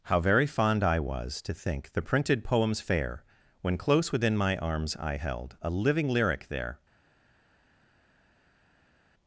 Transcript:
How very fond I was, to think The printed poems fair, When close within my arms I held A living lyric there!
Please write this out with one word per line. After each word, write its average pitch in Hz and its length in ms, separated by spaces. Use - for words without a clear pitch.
How 90 140
very 101 280
fond 107 360
I 82 160
was, 65 440
to 85 100
think 80 400
The - 80
printed 131 420
poems 110 380
fair, 65 420
When 90 160
close 151 340
within 110 240
my 98 220
arms 78 380
I 73 220
held 67 460
A 82 80
living 139 380
lyric 113 400
there! 62 320